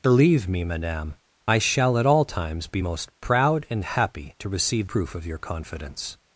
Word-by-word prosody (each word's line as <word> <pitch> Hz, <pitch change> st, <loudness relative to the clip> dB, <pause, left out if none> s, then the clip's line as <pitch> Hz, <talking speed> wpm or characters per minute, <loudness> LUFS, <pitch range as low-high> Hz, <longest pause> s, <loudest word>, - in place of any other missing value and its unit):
"Believe 135 Hz, -, +6 dB
me, 90 Hz, -2 st, -2 dB
madame, 80 Hz, -2 st, -5 dB, 0.3 s
I 110 Hz, 0 st, +5 dB
shall 125 Hz, +2 st, +3 dB
at 120 Hz, +3 st, +3 dB
all 150 Hz, +1 st, +6 dB
times 85 Hz, -7 st, -6 dB
be 95 Hz, +3 st, -4 dB
most 85 Hz, -3 st, -4 dB
proud 145 Hz, +5 st, +3 dB
and 110 Hz, -4 st, -3 dB
happy 75 Hz, -3 st, -3 dB
to 100 Hz, -, -8 dB
receive 100 Hz, +2 st, +1 dB
proof 90 Hz, -3 st, -3 dB
of 85 Hz, -2 st, -9 dB
your 80 Hz, -1 st, -7 dB
confidence. 80 Hz, -3 st, -9 dB
95 Hz, 180 wpm, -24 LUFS, 80-125 Hz, 0.3 s, Believe